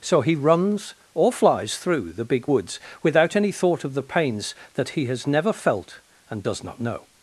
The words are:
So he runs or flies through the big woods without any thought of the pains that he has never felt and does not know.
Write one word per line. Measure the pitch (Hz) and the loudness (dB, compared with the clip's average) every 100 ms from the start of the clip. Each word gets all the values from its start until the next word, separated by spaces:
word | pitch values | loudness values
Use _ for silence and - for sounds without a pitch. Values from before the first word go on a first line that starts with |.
So | - 165 | 2 2
he | 135 | 2
runs | 160 147 170 196 208 - - _ | 2 4 4 2 -2 -6 -18 _
or | 165 202 | 0 0
flies | - 196 117 107 - | 4 4 4 -2 -6
through | 180 160 85 | -2 -2 -2
the | 87 | -8
big | 117 131 120 | -2 -2 2
woods | 131 87 - - - | 0 0 -14 -16 -2
without | 165 156 160 | 2 4 4
any | 208 202 | 2 0
thought | - 180 160 | 0 0 0
of | 147 | -4
the | 135 | -6
pains | 131 175 147 107 - - - | -2 -2 0 -2 -8 -12 -8
that | - 131 | -4 -4
he | - 123 | -2 -4
has | 127 - | -4 0
never | 147 196 | 0 0
felt | - 180 107 - - _ _ _ | 0 0 0 -6 -20 _ _ _
and | 110 | -6
does | 113 95 | -6 -6
not | - - | -10 -6
know. | 117 101 - _ | -6 -6 -14 _